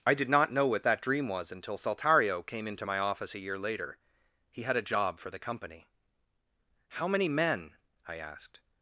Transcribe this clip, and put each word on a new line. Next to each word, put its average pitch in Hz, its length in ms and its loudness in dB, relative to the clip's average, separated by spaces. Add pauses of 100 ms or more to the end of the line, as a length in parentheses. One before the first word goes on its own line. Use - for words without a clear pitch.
I 127 80 6
did 135 160 0
not 143 220 6
know 139 140 4
what 110 180 2
that 113 200 4
dream 135 260 0
was 92 240 -2
until 95 260 -6
Saltario 107 680 2
came 110 200 -6
into 107 200 -6
my 98 140 -2
office 98 360 -2
a 104 60 -8
year 98 180 -6
later. 98 400 -4 (520)
He 120 120 -10
had 127 140 0
a 117 60 2
job 101 360 0
for - 120 -12
the 92 100 -12
Company. 85 480 -10 (1000)
"How 170 180 -4
many 196 200 2
men?" 143 480 0 (300)
I 82 120 -8
asked. 76 420 -14 (220)